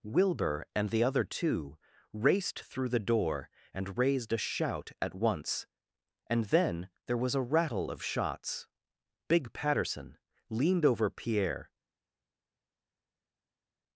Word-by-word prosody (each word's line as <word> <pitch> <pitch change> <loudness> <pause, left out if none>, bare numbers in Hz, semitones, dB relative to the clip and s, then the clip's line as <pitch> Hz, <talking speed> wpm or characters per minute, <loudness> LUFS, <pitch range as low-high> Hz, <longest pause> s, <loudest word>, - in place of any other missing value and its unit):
Wilbur 110 - +2
and 105 0 +1
the 115 +2 +3
other 130 +2 +3
two 80 - -2 0.3
raced 140 - +2
through 130 -1 -4
the 120 0 +2
door 110 -6 0 0.2
and 95 +2 -6
raised 125 -3 +2
a - - +3
shout 105 - -2
at - - -1
once, 95 -5 0 0.6
and 115 -1 +1
then 90 -2 +2 0.2
there 120 - 0
was 125 +3 0
a 135 - +3
rattle 140 - +1
of - - -7
shots. - - -2 0.6
Big 165 -7 +3
Patterson 150 0 -1 0.3
leaned 155 +9 +3
over 115 -6 +4
Pierre. 105 -5 -2
115 Hz, 120 wpm, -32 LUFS, 105-140 Hz, 0.6 s, over